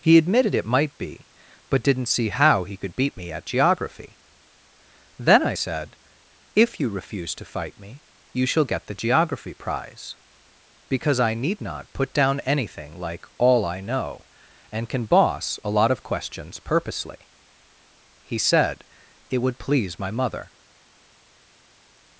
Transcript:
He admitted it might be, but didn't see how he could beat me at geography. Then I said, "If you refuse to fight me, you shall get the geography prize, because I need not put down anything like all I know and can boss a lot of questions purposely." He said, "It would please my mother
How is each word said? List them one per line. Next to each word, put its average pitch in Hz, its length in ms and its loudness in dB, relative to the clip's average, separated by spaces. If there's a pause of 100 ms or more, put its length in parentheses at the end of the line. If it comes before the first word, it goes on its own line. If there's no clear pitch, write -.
He 165 160 8
admitted 185 380 4
it 101 100 0
might 139 320 0
be, 78 300 -10 (420)
but 135 140 0
didn't 127 240 2
see 113 220 0
how 117 340 4
he 98 120 -8
could 92 200 -8
beat 135 200 0
me 87 160 -10
at 80 140 -8
geography. - 720 -2 (1000)
Then 180 260 6
I 123 100 0
said, 82 460 -6 (580)
"If 226 240 4
you 131 100 0
refuse 95 460 -6
to - 180 -16
fight 82 240 -6
me, 104 280 -18 (260)
you 127 140 0
shall 151 180 2
get - 240 -2
the 101 140 -8
geography 123 520 0
prize, - 600 -8 (720)
because 135 320 0
I 113 160 2
need 139 240 -4
not 76 340 -8
put - 200 -2
down 139 280 2
anything 95 560 -4
like 87 300 -8 (100)
all 123 280 4
I 90 160 -4
know 98 440 -6 (460)
and 113 180 -4
can 123 160 -2
boss 113 600 2
a 104 40 -2
lot 107 220 4
of 127 120 -2
questions - 580 -8
purposely." - 680 -4 (920)
He - 160 -6
said, 110 480 0 (440)
"It 131 100 0
would 127 200 0
please 120 400 -2
my 98 120 -4
mother 113 420 -6 (1700)